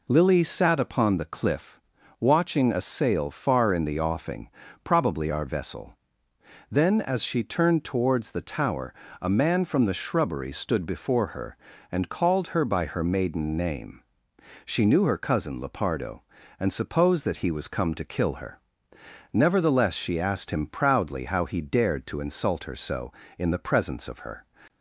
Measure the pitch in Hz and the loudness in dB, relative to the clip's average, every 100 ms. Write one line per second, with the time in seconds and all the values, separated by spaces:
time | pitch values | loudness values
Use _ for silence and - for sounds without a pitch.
0 | - 135 185 185 165 - 175 160 123 - | 4 4 6 6 2 2 2 2 0 2
1 | 107 92 80 - 104 73 - - _ _ | 2 2 -2 -2 0 -2 -6 -20 _ _
2 | - _ 117 156 180 151 127 90 - - | -20 _ 2 2 2 2 2 2 -4 -2
3 | 135 90 73 - - 127 113 87 76 76 | 0 0 -2 -4 0 2 2 2 0 0
4 | 80 82 - 57 - - - - - 170 | -2 -4 -6 -10 -12 -18 -20 -20 0 2
5 | 127 78 78 76 71 71 - 57 52 - | 2 -2 -2 -2 -2 -6 -6 -12 -14 -20
6 | _ _ _ _ _ - _ 120 170 214 | _ _ _ _ _ -20 _ 2 2 2
7 | - 127 - 123 110 - 170 165 - 123 | 0 -4 -2 -4 -2 2 4 2 0 0
8 | 127 127 110 87 - - 135 73 64 - | 2 0 -2 -8 -6 -2 -2 -2 -6 -12
9 | - - 92 101 156 180 175 143 107 92 | -20 -6 0 2 2 0 0 2 2 0
10 | - 165 127 73 65 69 - 110 85 87 | -2 0 0 -2 -6 -8 -2 -2 0 -6
11 | - 123 101 - 57 - - - - 90 | 0 0 0 -6 -10 -12 -20 -20 -6 -4
12 | 90 - 175 190 175 170 135 95 80 90 | -2 0 2 2 0 -2 0 0 -2 -2
13 | 82 95 92 78 78 78 87 67 53 - | 0 2 0 -2 -2 -2 -2 -4 -10 -18
14 | _ _ _ _ - - - - 104 156 | _ _ _ _ -20 -20 -6 2 4 4
15 | 185 101 - 120 - 65 69 - 98 78 | 4 0 0 0 0 -6 -8 -2 -2 0
16 | 58 55 _ - - - 98 - 110 160 | -6 -12 _ -20 -20 -4 -2 -2 -2 2
17 | 180 175 104 82 90 76 - - 87 80 | 4 2 -2 -2 -2 -2 -4 -2 -2 -2
18 | 78 - 98 69 57 - _ _ _ - | -6 -2 -2 -2 -12 -14 _ _ _ -20
19 | - - - 101 160 190 160 131 101 - | -20 -20 -4 2 4 4 4 4 2 0
20 | - 82 95 95 - 80 76 - 139 131 | -4 -2 0 -2 -4 -4 -4 0 2 2
21 | 78 67 64 92 85 90 73 120 107 71 | 0 -6 -4 -2 -2 -4 0 0 2 -2
22 | - 71 73 - 107 85 - 62 - 65 | -4 -6 -6 -2 -2 -2 -6 -10 -6 -6
23 | 62 - - - 87 87 - 131 78 60 | -6 -14 -20 -4 -2 -2 0 0 0 -8
24 | - 62 57 53 _ _ - _ | -10 -12 -12 -14 _ _ -20 _